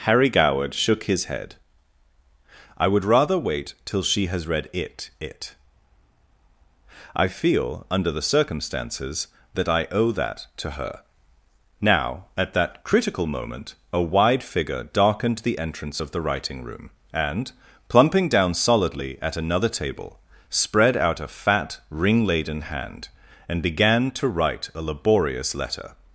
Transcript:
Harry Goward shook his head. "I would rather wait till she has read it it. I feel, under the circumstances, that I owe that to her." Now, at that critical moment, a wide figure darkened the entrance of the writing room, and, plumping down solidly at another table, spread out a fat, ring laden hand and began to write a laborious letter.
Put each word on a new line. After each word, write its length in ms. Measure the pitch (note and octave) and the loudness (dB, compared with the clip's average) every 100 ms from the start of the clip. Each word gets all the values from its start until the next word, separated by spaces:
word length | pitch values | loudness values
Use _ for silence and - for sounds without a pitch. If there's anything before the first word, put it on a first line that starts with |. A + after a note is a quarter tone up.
Harry 240 | - A#2+ C3+ | 4 4 6
Goward 460 | F#2 D2+ C#2 C#2+ | 6 4 4 -2
shook 300 | - - G#2+ | -2 0 0
his 220 | - F#2 - | 0 -2 -2
head. 300 | B1 G1+ - _ _ _ _ _ _ _ _ _ - - - | -8 -10 -18 _ _ _ _ _ _ _ _ _ -20 -20 -2
"I 100 | F#2 | 2
would 160 | G2+ | 2
rather 340 | G2 A#2+ D3+ F#3 | 4 4 4 0
wait 360 | A2 D2 C#2+ - | 0 -4 -6 -14
till 180 | - G2+ | -4 -2
she 260 | F2 - F#2 | 0 -2 0
has 200 | F#2 D#2+ | -2 -2
read 220 | D#2 D2 | -4 -2
it 380 | F2+ D#2 - - _ | -6 -6 -10 -18 _
it. 360 | D2+ - - - _ _ _ _ _ _ _ _ _ _ _ _ _ - - | -12 -12 -18 -18 _ _ _ _ _ _ _ _ _ _ _ _ _ -20 -8
I 140 | - F#2 | 0 0
feel, 580 | - E3+ A2+ B1+ E2+ - | 2 0 2 0 -6 -2
under 180 | F#2+ E2+ | 0 0
the 120 | D2+ | -2
circumstances, 1040 | - C#3+ D3+ D#2 - C#2+ A#1 - C2+ D2+ - _ _ - | 0 0 0 -4 -6 -8 -8 -8 -8 -8 -10 _ _ -4
that 120 | F2 | 0
I 200 | E2 D#2 | 0 0
owe 200 | G2+ A#2 | 0 0
that 360 | F#2+ A#1 G1+ - - | 0 -4 -6 -16 -12
to 140 | E2 | -10
her." 300 | C#2 B1+ - _ _ _ _ _ _ _ _ | -8 -8 -10 _ _ _ _ _ _ _ _
Now, 460 | G#2 F2 A#1+ C2+ - - | 4 4 2 -6 -8 -4
at 160 | F#2 | 0
that 280 | F#2 E2+ - | 2 0 -4
critical 460 | - A3 B3 - D#2+ | 2 2 2 -2 -2
moment, 460 | C#2 A1+ A#1+ - - _ | -2 -6 -10 -12 -20 _
a 100 | F2+ | -2
wide 400 | E2+ F#2+ A2 C3 | 2 4 4 2
figure 420 | - F2+ D2 C2 | 0 -2 -2 -6
darkened 560 | A1+ G#2 G2+ G#2 A#2 A2 | -4 4 4 4 -2 -2
the 180 | B2 - | -4 -4
entrance 420 | D#2+ - D2+ - | -6 -6 -10 -6
of 140 | D2+ | -6
the 100 | F2 | -4
writing 400 | D2+ C#2 - C2 | -2 -4 -6 -10
room, 300 | A#1+ G#1+ - _ _ | -10 -12 -16 _ _
and, 400 | D#2 D2+ E2 C3+ - - _ _ | -4 -2 -2 -6 -12 -20 _ _
plumping 420 | A#2+ D3+ F#3+ F3 | 6 6 2 2
down 240 | A2+ F2+ | 2 2
solidly 640 | E2+ - A#2 E2+ C#2+ C2+ C2 | 0 2 2 2 -2 -10 -6
at 160 | D#2+ D#2+ | -6 -4
another 320 | D#2+ F2+ A2 | -2 0 0
table, 500 | - C#2+ B1+ G1+ - _ - _ | -2 -8 -8 -14 -16 _ -20 _
spread 480 | - - G#2+ A#2 B2 | -6 0 4 4 4
out 240 | E2+ D#2+ | 0 0
a 60 | D2 | -8
fat, 500 | - - G2+ D2 - _ | -2 2 2 0 -12 _
ring 380 | D#2 F#2+ A2+ G#2 | -2 2 2 2
laden 360 | E2 D#2 D#2 | 0 -2 -6
hand 460 | D2+ D2+ G#1+ G1+ - _ - - - | -6 -8 -8 -14 -18 _ -20 -20 -6
and 140 | E2+ | -2
began 500 | E2+ D#2 G#2+ A#2 B2+ | -2 2 4 4 0
to 160 | - C3+ | -2 -2
write 420 | E2 D#2 A#1+ - | 0 0 -2 -10
a 80 | - | -8
laborious 720 | D#2 D2 G#2+ G#2+ D2+ B1+ - | -6 -2 2 4 2 -2 -6
letter. 420 | C#2+ C2+ - - - _ | -6 -6 -8 -12 -20 _